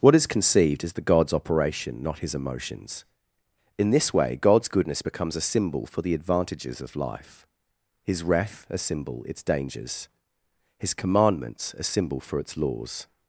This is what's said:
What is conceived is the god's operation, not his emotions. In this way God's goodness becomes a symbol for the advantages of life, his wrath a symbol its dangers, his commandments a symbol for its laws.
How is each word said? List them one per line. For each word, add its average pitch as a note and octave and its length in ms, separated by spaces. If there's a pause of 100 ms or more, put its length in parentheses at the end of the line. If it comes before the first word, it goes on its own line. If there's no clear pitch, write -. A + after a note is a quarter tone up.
What C#3+ 140
is D#3 100
conceived E2+ 580
is F2 100
the - 80
god's E2 300
operation, D2 680
not D#2 180
his D2 140
emotions. B1+ 720 (720)
In G#2 140
this D3+ 200
way C2 240
God's G2+ 320
goodness D#2 360
becomes E2 340
a D#2+ 60
symbol D2 440
for - 160
the F2 120
advantages D#2+ 680
of C2+ 160
life, - 500 (560)
his E2+ 220
wrath F2 460
a F#2 80
symbol C2+ 480
its - 180
dangers, C2+ 640 (720)
his - 160
commandments F#2 840
a - 60
symbol C#2 380
for - 180
its - 160
laws. B1 520 (220)